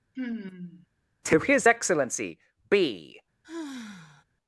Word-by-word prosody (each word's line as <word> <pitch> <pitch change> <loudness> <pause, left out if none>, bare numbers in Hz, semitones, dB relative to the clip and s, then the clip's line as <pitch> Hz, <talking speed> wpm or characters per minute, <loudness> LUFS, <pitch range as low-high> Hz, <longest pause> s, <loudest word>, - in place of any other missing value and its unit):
"To 160 - +4
his 270 -4 +4
Excellency 235 0 +1 0.3
B. 370 -4 -1
275 Hz, 55 wpm, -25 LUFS, 230-350 Hz, 0.3 s, To